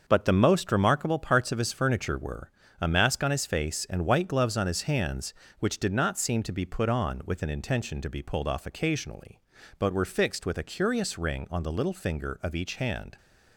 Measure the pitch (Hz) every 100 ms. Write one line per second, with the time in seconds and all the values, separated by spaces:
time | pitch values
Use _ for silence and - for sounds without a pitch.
0 | _ 101 - 95 131 185 - 101 101 143
1 | 160 160 - 127 - 117 117 - 135 120
2 | - 69 71 55 - _ _ - 85 85
3 | 117 - 139 143 - 82 76 - - 92
4 | 82 135 185 135 123 107 92 85 - 143
5 | 80 67 - - - - 107 - 107 104
6 | 180 185 - 113 107 95 90 - 113 123
7 | 85 65 82 90 78 71 - 127 - 71
8 | 71 69 - 80 71 65 - - 160 151
9 | - - - - _ - - - 101 92
10 | 90 - 190 - 92 87 - - 202 247
11 | 196 - 82 67 71 87 78 85 165 185
12 | 92 78 69 - 90 85 90 - 127 64
13 | 50 - _ _ _